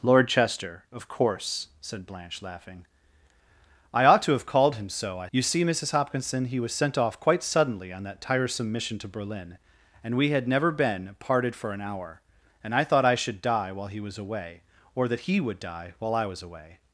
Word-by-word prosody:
"Lord 125 +1 +7
Chester, 120 -4 +1
of - - -13
course," - - -1
said 75 +5 -10
Blanche, 90 -3 -11
laughing. 90 -1 -14 1.1
"I - - +4
ought - - +10
to - - +2
have - - 0
called 135 0 +4
him 100 -2 -9
so, 90 +1 -5
I. 90 - -9
You 130 - +2
see, 170 +7 +3
Missus 165 -3 0
Hopkinson, 135 -3 -1
he 125 0 -3
was 115 0 -4
sent 145 -3 0
off 115 -4 +1
quite 160 +2 +3
suddenly 115 - +1
on 95 +1 -11
that 100 -1 -12
tiresome 125 -3 -1
mission 115 -2 -4
to 105 - -10
Berlin, 100 -3 -10 0.5
and 115 +2 -4
we 145 +3 +4
had 135 -4 +1
never 135 +7 +3
been 105 - -2
parted 125 -2 0
for 110 -3 -6
an 100 - -8
hour, 95 -5 -10 0.4
and 110 - -9
I 145 - +4
thought 140 -4 +4
I 125 0 +6
should 120 -6 -4
die 115 -6 0
while 100 +1 -9
he 105 +2 -9
was 105 0 -10
away, 95 -5 -9 0.3
or 125 -1 0
that 120 0 -3
he 195 +6 +1
would 110 - -4
die 85 -1 -11
while 110 0 -3
I 115 -1 +1
was 90 -2 -9
away. 85 -1 -17
110 Hz, 210 wpm, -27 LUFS, 95-130 Hz, 1.1 s, ought